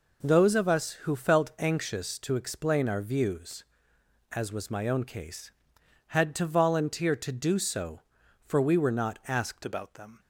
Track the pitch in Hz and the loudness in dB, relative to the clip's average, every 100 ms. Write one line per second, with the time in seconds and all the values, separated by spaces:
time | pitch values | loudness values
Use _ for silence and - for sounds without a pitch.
0 | _ _ 143 160 196 220 180 160 - - | _ _ 4 6 6 4 2 0 0 -6
1 | - 139 - 156 151 - 160 160 - 98 | -4 -2 4 4 2 -2 -2 0 -2 -6
2 | 90 - - 127 - - 156 151 123 101 | -6 -10 -4 -4 -4 -6 0 2 2 -2
3 | 104 135 113 85 82 - _ _ _ _ | -2 0 0 -2 -10 -16 _ _ _ _
4 | _ _ _ 117 107 107 - 104 110 131 | _ _ _ -6 -4 -6 -6 -4 0 -2
5 | 120 - 78 - - _ _ _ _ _ | -2 -10 -12 -14 -18 _ _ _ _ _
6 | _ 160 160 147 170 165 165 165 151 - | _ 0 0 -2 0 4 4 4 0 0
7 | 165 143 - 127 151 190 - 107 82 78 | -2 0 -4 -2 0 0 -2 -4 -6 -10
8 | _ _ _ _ _ 147 135 170 143 117 | _ _ _ _ _ 2 4 4 4 2
9 | 110 - - 127 110 - 120 101 101 - | -2 -4 -4 -4 -4 -8 -8 -8 -8 -16
10 | 107 117 | -20 -20